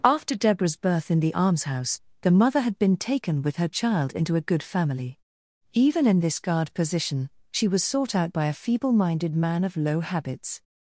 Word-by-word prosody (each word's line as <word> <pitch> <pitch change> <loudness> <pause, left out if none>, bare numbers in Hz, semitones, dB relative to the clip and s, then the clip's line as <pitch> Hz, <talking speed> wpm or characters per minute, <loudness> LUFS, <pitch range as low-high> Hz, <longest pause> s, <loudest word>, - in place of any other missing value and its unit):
After 280 +3 +4
Deborah's 195 -7 +1
birth 175 -3 -1
in 165 - +4
the 160 0 0
almshouse, 145 -9 0 0.2
the 180 - +3
mother 245 +10 +5
had 235 -6 -2
been 190 -4 +3
taken 210 - -2
with 145 0 -3
her 170 - 0
child 175 - -1
into 165 +1 -1
a - - +2
good 160 0 -1
family. 135 -7 -3 0.6
Even 285 +5 +4
in 195 -5 +5
this 165 -3 0
guard 165 -4 -2
position, 150 -5 -2 0.2
she 220 - 0
was 195 -2 +2
sought 270 +1 -1
out 175 -2 0
by 155 -2 0
a - - -1
feeble 240 - -1
minded 170 -6 +1
man 165 +2 0
of 185 -3 -4
low 150 +2 0
habits. 155 -6 -6
170 Hz, 195 wpm, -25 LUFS, 155-210 Hz, 0.6 s, mother